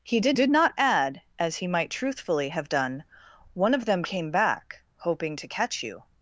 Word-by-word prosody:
He 235 - +1
did 265 +4 +3
did 275 0 +4
not 315 +2 +5
add, 195 - +2 0.2
as 165 -1 -1
he 185 - -5
might 170 -3 0
truthfully 255 - -2
have 155 -1 -5
done: 135 -1 -1 0.5
"One 200 +7 +3
of 255 -5 0
them 195 -5 +2
came 170 -4 -4
back, - - 0 0.2
hoping 160 -3 -3
to - - -9
catch - - -2
you." - - -10
175 Hz, 195 wpm, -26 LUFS, 155-255 Hz, 0.5 s, not